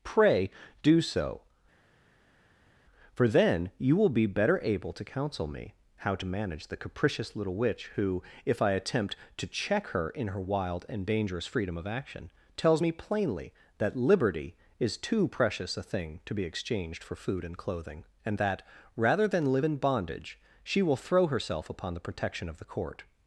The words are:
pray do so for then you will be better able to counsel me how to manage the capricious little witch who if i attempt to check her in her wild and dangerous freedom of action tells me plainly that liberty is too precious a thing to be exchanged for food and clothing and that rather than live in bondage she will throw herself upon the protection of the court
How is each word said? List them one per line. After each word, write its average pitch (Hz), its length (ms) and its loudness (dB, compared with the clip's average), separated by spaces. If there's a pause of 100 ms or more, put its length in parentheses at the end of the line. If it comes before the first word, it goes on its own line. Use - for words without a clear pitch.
pray 135 460 4 (320)
do 160 180 8
so 76 440 -2 (1700)
for 123 140 4
then 110 500 4
you 135 200 4
will 208 120 6
be 113 160 4
better 107 380 2
able 92 300 -2
to - 100 -10
counsel 135 440 -4
me 69 260 -10 (240)
how 98 180 -2
to 95 100 -8
manage 92 440 -4
the 92 80 -8
capricious - 580 -2
little 98 220 -4
witch 110 400 0
who 95 260 0 (240)
if 127 160 0
i 104 80 4
attempt 98 460 -2 (220)
to 98 100 -6
check - 400 -4
her 80 220 -2
in 117 180 -4
her 95 120 -4
wild 92 480 -2
and 98 160 -6
dangerous 98 420 0
freedom 92 300 -2
of 85 120 -8
action - 420 -10 (260)
tells 160 280 2
me 165 100 2
plainly 160 640 -4 (240)
that 104 180 0
liberty 120 600 2 (200)
is 117 200 0
too 208 320 0
precious - 480 0
a 98 60 -8
thing 82 420 -6
to - 100 -6
be 101 80 -2
exchanged 85 580 -4
for - 140 -10
food 90 300 -4
and 85 120 -10
clothing 82 460 -6 (220)
and 107 120 0
that 98 300 0 (300)
rather 156 320 4
than 156 240 2
live 131 120 2
in 156 140 0
bondage 113 640 -2 (220)
she - 180 0
will 156 160 4
throw 180 300 4
herself 107 420 -4
upon - 240 -6
the 85 80 -6
protection - 480 -6
of 80 80 -10
the - 80 -14
court - 380 -8 (240)